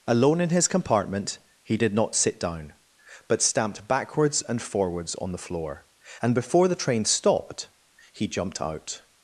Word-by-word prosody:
Alone 135 +8 +4
in 175 - +1
his 175 -1 +5
compartment, 100 - -1 0.3
he 110 - -1
did 115 -2 +1
not - - 0
sit - - +2
down, 80 -4 -7 0.5
but - - +1
stamped 105 -1 +1
backwards 150 +3 +1
and 120 0 -4
forwards 85 -6 -3
on 90 - -7
the 90 - -7
floor, 80 -5 -9 0.3
and 120 +1 +2
before 125 +9 +4
the 180 - +1
train 120 -10 -1
stopped - - +2 0.4
he - - -4
jumped - - -5
out. 75 +1 -7
115 Hz, 160 wpm, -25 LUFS, 90-145 Hz, 0.5 s, his